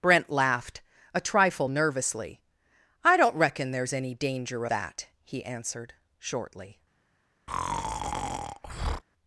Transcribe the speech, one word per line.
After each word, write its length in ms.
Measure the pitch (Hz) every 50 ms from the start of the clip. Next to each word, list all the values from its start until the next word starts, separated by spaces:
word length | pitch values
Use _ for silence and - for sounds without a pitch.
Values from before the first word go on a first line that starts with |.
Brent 300 | - 180 175 165 - -
laughed, 500 | 147 139 131 131 123 120 - - - - - _ _ _ - - -
a 80 | 175
trifle 480 | - - - 208 196 185 - - 143
nervously: 720 | 131 135 147 156 156 135 131 123 - - 113 107 - - _ _ _ _ _ _ _ _ _ _ _ _ _ -
"I 140 | 330 359
don't 180 | 359 302 233 -
reckon 360 | 156 160 143 - - 139 131
there's 200 | 131 127 127 127
any 220 | 139 131 131 127 123
danger 520 | 117 147 135 131 131 123 - 127 117 117
that," 400 | 120 117 104 92 80 - - - _ _ _ _
he 200 | - - 127 -
answered, 500 | - 127 117 117 - - 120 120 - - _ _ _ _
shortly. 640 | _ - - - 123 104 - _ - 92 95 110 _ _ _ _ _ _ _ _ _ _ _ _ _ _ - - 50 50 50 95 98 - 53 53 107 - 50 - - - 50 50 - - - - - - - - - - - 67 - _ _ _ _ _